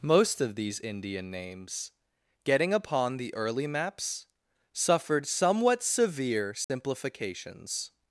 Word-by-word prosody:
Most 165 Hz, +5 st, +5 dB
of 115 Hz, -7 st, -1 dB
these 105 Hz, -1 st, -4 dB
Indian 100 Hz, -3 st, -7 dB
names, 90 Hz, 0 st, -8 dB, 0.5 s
getting 160 Hz, +8 st, +4 dB
upon 130 Hz, -11 st, +1 dB
the 125 Hz, -2 st, -6 dB
early 115 Hz, +6 st, -1 dB
maps, 160 Hz, +7 st, -3 dB, 0.5 s
suffered 155 Hz, -4 st, +3 dB
somewhat 230 Hz, +10 st, +4 dB
severe 135 Hz, -, +2 dB
simplifications. 135 Hz, -7 st, -5 dB
135 Hz, 105 wpm, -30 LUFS, 105-170 Hz, 0.5 s, Most